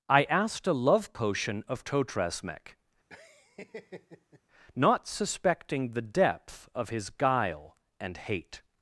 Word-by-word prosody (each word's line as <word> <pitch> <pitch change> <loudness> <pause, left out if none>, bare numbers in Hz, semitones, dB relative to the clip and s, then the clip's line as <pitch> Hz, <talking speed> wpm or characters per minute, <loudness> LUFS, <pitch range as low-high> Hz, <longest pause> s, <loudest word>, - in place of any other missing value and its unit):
I 140 +1 +8
asked 200 +6 0
a 180 - +4
love 200 - +3
potion 105 -1 -2
of 130 -3 -6
Totrasmek, 130 - -3 2.0
not - - +4
suspecting 165 - -1
the 120 +1 -3
depth 110 -2 0
of - - -4
his 110 -4 -5
guile 105 - 0 0.2
and - - -8
hate. - - -7
125 Hz, 110 wpm, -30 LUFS, 105-145 Hz, 2.0 s, I